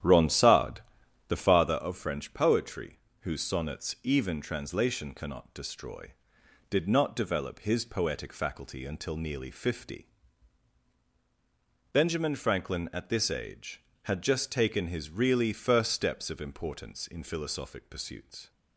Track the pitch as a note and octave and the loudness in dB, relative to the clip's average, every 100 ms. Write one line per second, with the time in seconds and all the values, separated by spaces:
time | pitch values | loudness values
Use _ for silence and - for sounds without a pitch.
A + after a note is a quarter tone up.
0 | F2 F2 D#2+ - A#2 F2+ A#1 - - _ | 10 8 8 6 8 8 4 -8 -18 _
1 | _ _ _ - - F2 D#2 D#2 D#2+ F2+ | _ _ _ 0 6 6 6 0 -2 -6
2 | - D2 - - E3 A2+ - - - - | -6 -6 -8 0 4 4 0 -12 -14 -16
3 | _ _ F#2+ D#2 - F2+ D#2 C2+ - - | _ _ -6 -4 -2 -2 -2 -6 -10 -8
4 | B2 C#3 G2 D#2 - D#2 C#2+ F2+ B2 - | 0 2 2 -4 -4 -6 -4 0 0 -2
5 | D2 C2+ D2 B1+ - - C#2 - B1+ G1+ | -10 -8 -8 -8 -12 -12 -12 -12 -12 -12
6 | G1+ - _ _ _ _ _ G2 E2+ B2+ | -16 -20 _ _ _ _ _ -2 2 2
7 | C#3+ A#2 F2+ E2 C2+ - G#2 A#2 - - | 2 -2 -2 -2 -2 -6 -2 -2 -2 -2
8 | E2+ C#2+ D2 - D2+ - C#2+ C2 C2+ D#2 | 0 -2 -8 -6 -6 -6 -12 -10 -8 -8
9 | - D#2+ D#2+ C#2 C2 - B2 A#2+ - - | -6 -4 -4 -6 -8 -4 -4 -4 -10 -14
10 | _ _ _ _ _ _ _ _ _ _ | _ _ _ _ _ _ _ _ _ _
11 | _ _ _ _ _ _ _ _ _ C3+ | _ _ _ _ _ _ _ _ _ 2
12 | E3 E3 D#3+ C3+ A#2 F#2+ - F2 E2+ - | 4 2 -2 0 0 0 0 -2 -2 -6
13 | - A#2 - C2+ A1 G1+ - - _ _ | -2 -2 0 -2 -6 -12 -16 -16 _ _
14 | - F#2 C3+ C3 - B2+ A2 G#2 F2 E2+ | -4 -2 2 0 0 2 2 2 -2 -4
15 | D2 F2 B2+ B2+ A2+ G#2 - A#2 A2+ - | -6 0 2 4 2 0 4 4 4 0
16 | F#2 - - D#2 C#2+ - D#2+ C#2+ G#1+ - | -2 -2 -8 -8 -8 -6 -8 -6 -12 -12
17 | - E2+ E2 E2 D2 - C#2 - _ - | -12 -10 -8 -6 -6 -6 -8 -14 _ -12
18 | - A1 - - - _ _ | -12 -12 -16 -20 -20 _ _